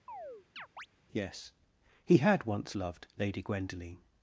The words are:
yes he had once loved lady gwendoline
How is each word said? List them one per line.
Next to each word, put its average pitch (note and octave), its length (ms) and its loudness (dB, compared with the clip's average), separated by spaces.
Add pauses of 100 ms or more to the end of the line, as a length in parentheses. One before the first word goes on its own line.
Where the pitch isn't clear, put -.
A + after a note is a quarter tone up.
(1120)
yes - 380 -6 (540)
he F3 140 8
had E3 280 4
once G#2 300 -4
loved F2+ 320 -6 (100)
lady G2+ 240 -2
gwendoline F#2 560 -6 (260)